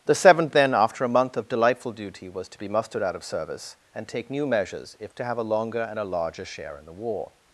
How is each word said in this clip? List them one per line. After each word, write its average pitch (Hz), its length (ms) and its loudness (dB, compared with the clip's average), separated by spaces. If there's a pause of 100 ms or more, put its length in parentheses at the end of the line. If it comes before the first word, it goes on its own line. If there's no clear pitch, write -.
The 151 100 6
Seventh, 165 360 8
then, 139 220 4
after 117 300 4
a 123 60 0
month 123 280 2
of 110 100 -6
delightful 123 440 2
duty, 98 360 -12
was 92 220 -10
to - 80 -20
be 104 100 -10
mustered 107 360 -2
out 90 120 -2
of 85 80 -12
service, 78 540 -8 (160)
and 110 140 -12
take 123 240 -10
new 143 160 -4
measures, 95 520 -4
if 104 160 -14
to 127 80 -8
have 120 140 -4
a 117 60 -2
longer 113 380 -2
and 110 160 -6
a 107 60 -4
larger 90 400 -4
share 73 340 -12
in 73 60 -20
the 80 80 -20
war. 98 400 -8 (220)